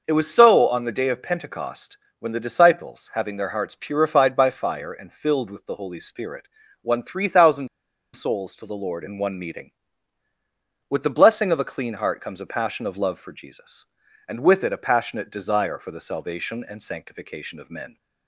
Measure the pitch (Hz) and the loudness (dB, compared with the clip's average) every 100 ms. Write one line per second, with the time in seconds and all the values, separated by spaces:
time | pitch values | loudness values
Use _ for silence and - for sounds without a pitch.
0 | - 156 156 - 233 180 120 123 120 113 | 2 0 2 8 8 8 4 2 -2 -2
1 | 131 123 - 175 - - 69 - - - | -2 -2 -4 -6 -6 -10 -8 -8 -12 -14
2 | _ _ 113 113 113 - 175 - 69 60 | _ _ -6 -6 -4 6 6 6 -8 -14
3 | - 113 104 101 95 107 95 - - 147 | -8 -6 -6 -4 -4 -4 -6 -8 -6 0
4 | 156 147 135 131 135 - 92 76 76 - | 4 4 4 4 2 2 -6 -4 -10 -12
5 | 95 _ 151 143 104 98 - 92 98 87 | -16 _ -2 0 -2 -10 -10 -10 -8 -10
6 | - - 101 71 _ _ _ _ 117 120 | -12 -10 -10 -10 _ _ _ _ -2 -2
7 | - 185 196 185 165 139 131 _ _ _ | -2 -4 4 8 8 6 -8 _ _ _
8 | _ - 139 107 95 - 101 104 95 85 | _ -6 -4 -4 -4 -14 -10 -6 -6 -6
9 | 82 101 101 92 87 71 69 _ _ _ | -8 -4 -4 -4 -10 -12 -16 _ _ _
10 | _ _ _ _ _ _ _ _ _ 139 | _ _ _ _ _ _ _ _ _ -2
11 | 139 123 196 - 196 151 135 - 120 101 | -2 6 6 8 0 0 -2 -4 -6 -2
12 | 104 87 107 92 95 123 113 - 107 95 | -4 -4 -8 -10 -8 -4 -4 -4 -6 -2
13 | 98 87 - 76 69 - - - - _ | -4 -4 -14 -18 -18 -20 -16 -16 -16 _
14 | _ _ - 117 151 190 117 95 - 120 | _ _ -14 0 4 4 2 -4 0 0
15 | - 117 95 104 95 104 92 73 - 80 | 0 -8 -8 -8 0 0 0 -6 -10 -12
16 | - 85 87 85 - 117 - 104 - 85 | -8 -8 -6 -8 -8 -10 -10 -10 -8 -8
17 | - - - 78 - 76 69 80 69 _ | -12 -18 -14 -12 -12 -14 -14 -14 -14 _
18 | _ _ | _ _